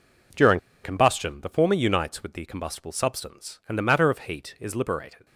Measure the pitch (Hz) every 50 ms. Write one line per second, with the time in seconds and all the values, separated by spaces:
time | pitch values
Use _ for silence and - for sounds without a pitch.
0 | _ _ _ _ _ _ - - 147 113 95 87 _ _ _ _ - - 95 92
1 | 131 127 - - - 82 71 71 - 92 - - 160 180 202 175 123 104 98 90
2 | 78 76 - - - - _ 85 80 - - 90 82 78 - - _ 82 - -
3 | - 131 - - - - - - - - - _ _ - 110 107 101 117 135 156
4 | 165 147 127 - - - 82 73 - - - _ 107 104 98 120 - - 90 76
5 | - - - _ _ _ _